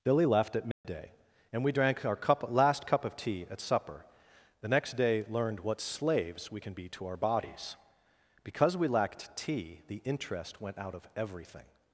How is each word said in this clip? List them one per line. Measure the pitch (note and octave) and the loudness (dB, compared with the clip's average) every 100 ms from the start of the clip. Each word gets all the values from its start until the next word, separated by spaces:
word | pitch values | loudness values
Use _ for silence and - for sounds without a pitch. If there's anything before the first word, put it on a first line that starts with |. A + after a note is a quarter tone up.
Billy | - C#3+ | 4 4
left | E3 G#2+ A2 | 6 6 4
at | A2+ A2+ | -2 -4
midday, | - - D#2+ - _ _ _ _ | -8 -8 -10 -10 _ _ _ _
and | A2+ | -2
we | C#3 | 0
drank | C#3 C3+ C3 | 4 2 2
our | B2 | -2
cup | G2+ - C#3+ A#2+ | 0 2 2 4
last | A#2+ C#3 C#3+ - | 6 6 4 2
cup | C#3 A2+ | 2 2
of | - | -4
tea | - F#2+ F2 | -4 -4 -6
at | F#2+ | -10
supper; | - A#2+ - C#2+ - _ _ - _ _ | 0 0 0 -14 -16 _ _ -20 _ _
the | G#2+ | 0
next | C3+ - A#2+ | 0 0 0
day | A#2+ A2 G#2+ | 2 2 0
learned | A2+ A2+ G#2 | -2 -2 -2
what | G2 G#2+ | -4 -4
slaves | - - D3+ D3 E2+ E2 - | -6 -2 0 2 0 -8 -10
we | G#2+ | -10
can | G#2+ | -10
be | F#2+ F2+ | -10 -12
to | - | -10
our | F#2 F2+ | -8 -2
bodies. | G#2+ A2+ - - - - _ _ _ _ _ _ | 0 0 -2 -12 -14 -16 _ _ _ _ _ _
Because | - - D3+ F3+ | -14 2 2 4
we | D#3+ | 2
lacked | A#2 G2+ - - | 2 2 -2 -14
tea, | - - C#3+ E2 E2+ - | -10 -4 -4 -6 -14 -10
the | G#2 | -6
interest | C3 C#3 - F2+ E2 - | -4 -4 -4 -6 -8 -8
went | G2+ G2 | -10 -6
out | G2 | -8
of | F2 - | -10 -10
everything. | - A2 F2+ D#2+ D2+ - _ _ | -6 -6 -6 -14 -18 -20 _ _